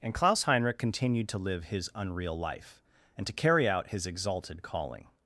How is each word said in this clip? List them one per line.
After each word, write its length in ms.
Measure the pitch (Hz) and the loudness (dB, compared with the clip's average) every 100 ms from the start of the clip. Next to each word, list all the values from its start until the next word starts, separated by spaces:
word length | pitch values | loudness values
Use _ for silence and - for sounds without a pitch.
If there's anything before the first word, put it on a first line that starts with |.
And 120 | 117 | -4
Klaus 300 | - 180 214 | 2 4 4
Heinrich 360 | - 127 120 120 | 4 4 4 2
continued 500 | 117 - 127 117 107 | -2 0 0 2 0
to 80 | 104 | -2
live 280 | 95 90 | -2 -2
his 240 | 85 101 85 | -2 -4 -4
unreal 440 | - 95 87 87 82 | -6 -6 -4 -4 -2
life, 440 | 82 - - - _ _ _ - | -4 -6 -12 -20 _ _ _ -8
and 80 | 98 | -8
to 80 | |
carry 340 | - 156 165 117 | 0 4 6 4
out 220 | 92 - | 2 0
his 180 | 101 | -4
exalted 560 | 92 87 101 92 - 80 | -4 -4 -4 -4 -6 -12
calling. 460 | - 85 71 55 - _ | -6 -6 -6 -10 -16 _